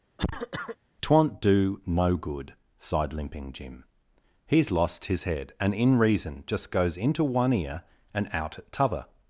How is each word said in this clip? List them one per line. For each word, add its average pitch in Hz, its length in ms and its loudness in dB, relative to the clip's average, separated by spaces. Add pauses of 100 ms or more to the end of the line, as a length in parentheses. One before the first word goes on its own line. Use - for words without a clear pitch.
(1000)
"'Twon't 151 400 4
do 98 460 4
no 90 300 2
good," 71 380 -8 (240)
sighed 76 340 -2
Limping 73 400 -8
Jim. 65 320 -14 (640)
"He's 156 240 2
lost 85 360 0
his 90 180 -2
head, 73 340 -4
and 101 160 0
in' 123 220 4
reason 98 500 2
just - 240 -4
goes 90 260 0
into 151 280 0
one 127 280 0
ear 80 300 -4 (300)
and 104 200 -2
out 80 260 -6
at - 140 -20
t'other. 95 340 -2 (240)